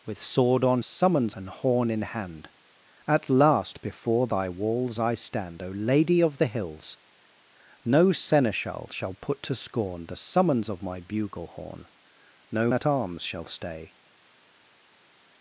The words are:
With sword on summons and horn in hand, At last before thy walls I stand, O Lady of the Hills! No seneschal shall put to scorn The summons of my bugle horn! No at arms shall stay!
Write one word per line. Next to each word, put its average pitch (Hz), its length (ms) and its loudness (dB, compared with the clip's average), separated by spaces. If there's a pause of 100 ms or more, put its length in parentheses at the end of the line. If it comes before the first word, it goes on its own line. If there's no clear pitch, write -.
With 107 180 -8
sword 127 420 4
on 127 180 4
summons 147 540 2
and 95 120 -10
horn 123 420 0
in 110 120 -2
hand, 92 480 -8 (560)
At 151 240 0
last 131 520 4
before 117 440 0
thy 95 240 0
walls 110 480 -2
I 117 160 0
stand, 90 480 -4
O 92 80 -8
Lady 143 520 2
of 151 160 0
the 147 100 2
Hills! 90 500 -6 (880)
No 160 280 6
seneschal 104 760 0
shall - 260 -8
put - 300 -6
to 135 100 -4
scorn 92 520 -4
The 87 100 -10
summons 139 520 2
of 95 140 -6
my 92 180 -6
bugle 95 480 -6
horn! 85 400 -14 (640)
No 113 240 2
at 123 120 0
arms 113 380 0
shall 85 220 -6
stay! 82 520 -8 (1400)